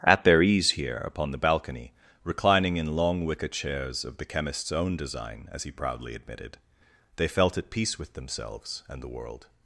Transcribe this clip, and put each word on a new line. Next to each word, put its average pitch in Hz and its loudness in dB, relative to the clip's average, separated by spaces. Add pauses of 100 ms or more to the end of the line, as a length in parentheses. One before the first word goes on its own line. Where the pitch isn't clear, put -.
At 95 8
their 85 8
ease 95 6
here 62 -6
upon - -6
the 67 -8
balcony, 73 -2 (300)
reclining 92 2
in 78 -2
long 87 2
wicker 78 -4
chairs 67 -6
of - -10
the 76 -8
Chemist's - -6
own 87 0
design, 57 -10
as - -10
he 71 -8
proudly 60 -8
admitted, 55 -14 (600)
they 82 2
felt 92 4
at 90 -6
peace - -4
with 76 -12
themselves 55 -12
and 64 -12
the 62 -12
world. 60 -12 (200)